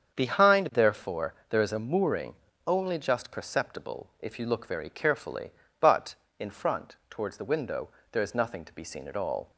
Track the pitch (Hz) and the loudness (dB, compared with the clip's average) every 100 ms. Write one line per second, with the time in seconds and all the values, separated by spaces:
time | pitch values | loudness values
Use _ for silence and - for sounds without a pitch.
0 | _ - 123 - 202 196 180 123 110 101 | _ -4 -2 6 8 8 4 4 4 4
1 | - 85 80 - _ 110 107 107 113 180 | -6 -4 -6 -8 _ 0 2 -2 -2 0
2 | 180 95 64 - _ _ - 185 185 165 | 0 -2 -4 -14 _ _ -2 -2 0 -4
3 | 139 123 - - - 139 - - - - | 0 -2 -2 -12 -2 -2 -2 -10 -10 -10
4 | - _ 110 - 117 113 - 85 78 - | -12 _ -10 -8 -2 -2 -2 -6 -6 -2
5 | 156 143 - - - _ _ _ 156 101 | 0 0 -6 -10 -12 _ _ _ 6 6
6 | - - _ _ 104 - 170 110 - - | 0 -18 _ _ -10 -4 -4 -4 -8 -20
7 | _ - 104 - 104 156 123 69 73 _ | _ -8 -8 -6 -4 -4 -2 -6 -8 _
8 | _ 113 101 120 117 90 78 - 82 - | _ -4 -2 0 -2 -4 -12 -14 -12 -12
9 | 69 101 87 52 - | -8 -6 -4 -4 -6